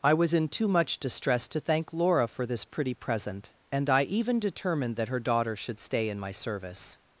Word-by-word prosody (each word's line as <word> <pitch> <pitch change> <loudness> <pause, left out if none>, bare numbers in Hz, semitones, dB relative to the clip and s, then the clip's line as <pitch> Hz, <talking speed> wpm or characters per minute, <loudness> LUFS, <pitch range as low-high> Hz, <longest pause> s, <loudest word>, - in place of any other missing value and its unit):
I 145 +2 +7
was 170 0 +3
in 160 -2 +3
too 220 +8 0
much 170 -6 +3
distress 125 -2 -1
to 155 - -2
thank 160 +1 0
Laura 170 -6 +4
for 125 +2 -5
this 120 -3 -3
pretty 130 -5 -3
present, 105 -3 -5 0.2
and 140 +1 0
I 135 0 +6
even 230 - +1
determined 170 - -1
that 115 0 -2
her 130 0 -1
daughter 115 -2 +1
should 110 +1 -7
stay 110 -1 -1
in 100 -1 -5
my 95 -1 -6
service. 95 -2 -8
130 Hz, 210 wpm, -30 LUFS, 115-160 Hz, 0.2 s, I